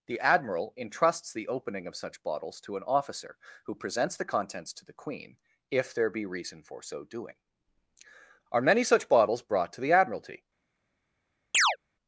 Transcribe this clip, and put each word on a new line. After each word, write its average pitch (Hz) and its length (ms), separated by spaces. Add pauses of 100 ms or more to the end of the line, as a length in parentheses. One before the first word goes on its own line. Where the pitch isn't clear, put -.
The 120 120
admiral 123 580
entrusts 127 540
the 110 160
opening 101 400
of 85 80
such - 280
bottles 80 380
to 101 160
an 95 60
officer, - 540 (280)
who 110 100
presents 117 420
the 185 80
contents 95 500
to - 100
the - 80
queen, - 460 (320)
if 127 220
there 113 180
be 107 140
reason 87 380
for 62 180
so 76 220
doing." 113 320 (1160)
"Are 120 80
many 202 240
such - 240
bottles 117 340
brought 90 300
to - 80
the 135 100
Admiralty?" 123 540 (1600)